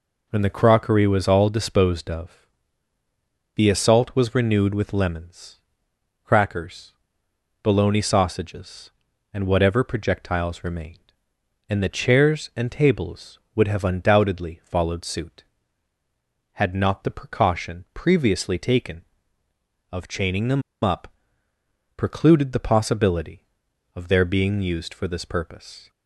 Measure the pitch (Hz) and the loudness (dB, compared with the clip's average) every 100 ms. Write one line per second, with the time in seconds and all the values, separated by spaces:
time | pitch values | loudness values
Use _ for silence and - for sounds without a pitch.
0 | _ _ _ 107 98 - 113 110 - 107 | _ _ _ -2 -2 2 4 4 4 2
1 | 104 98 90 95 104 107 - 101 92 85 | 4 2 4 4 4 0 0 2 2 0
2 | - 82 82 _ _ _ _ _ _ _ | -6 -10 -10 _ _ _ _ _ _ _
3 | _ _ _ _ _ - 104 95 - 113 | _ _ _ _ _ 0 2 2 4 4
4 | 127 - 117 127 117 104 101 101 104 98 | 2 -2 -2 -2 0 0 0 -2 -4 -2
5 | 92 80 87 - - _ _ _ _ _ | -2 -4 -14 -20 -20 _ _ _ _ _
6 | _ _ _ 110 101 90 82 - - _ | _ _ _ 2 2 -6 -12 -18 -20 _
7 | _ _ _ _ _ _ 110 101 101 104 | _ _ _ _ _ _ 0 2 2 0
8 | - 101 90 - 87 - - - - _ | 0 2 0 -4 -12 -14 -20 -20 -20 _
9 | _ _ _ 104 95 95 98 113 131 117 | _ _ _ -6 0 4 4 2 -2 -4
10 | 101 92 - 87 85 85 87 87 80 82 | -2 -4 -4 -4 -4 -6 -10 -8 -12 -18
11 | _ _ _ _ _ _ _ 104 92 - | _ _ _ _ _ _ _ -4 -2 -4
12 | - 127 151 156 - - 120 - 147 - | 2 4 4 0 -8 -8 -8 0 2 2
13 | 87 - - - _ 110 101 101 92 90 | -6 -12 -20 -20 _ 0 0 0 -2 0
14 | 107 104 101 87 85 82 _ 90 85 85 | 4 4 2 -2 -10 -12 _ -2 -2 -4
15 | - - 80 _ _ _ _ _ _ _ | -8 -10 -12 _ _ _ _ _ _ _
16 | _ _ _ _ _ - 98 95 95 98 | _ _ _ _ _ -4 -2 0 -2 -2
17 | - - - - 98 85 - 87 - - | -8 -10 -16 0 0 0 -10 -14 -16 -6
18 | 165 185 123 90 - 90 - 123 - 80 | 0 2 2 0 -4 -4 0 -2 -2 -16
19 | _ _ _ _ _ _ _ _ _ 92 | _ _ _ _ _ _ _ _ _ -14
20 | - - 95 95 120 139 - _ 104 85 | -12 -4 -4 -2 -2 -4 -4 _ -2 -2
21 | - _ _ _ _ _ _ _ _ - | -8 _ _ _ _ _ _ _ _ -8
22 | - - 151 165 139 120 - 110 110 110 | -8 0 4 4 2 -4 0 0 0 0
23 | 104 87 80 92 _ _ _ _ _ - | 0 0 -8 -16 _ _ _ _ _ -16
24 | 87 92 87 95 95 104 92 82 80 - | 0 2 2 0 0 -2 -2 -4 -8 -10
25 | 90 87 - 90 80 - - - - _ | -8 -8 -6 -8 -8 -16 -20 -20 -20 _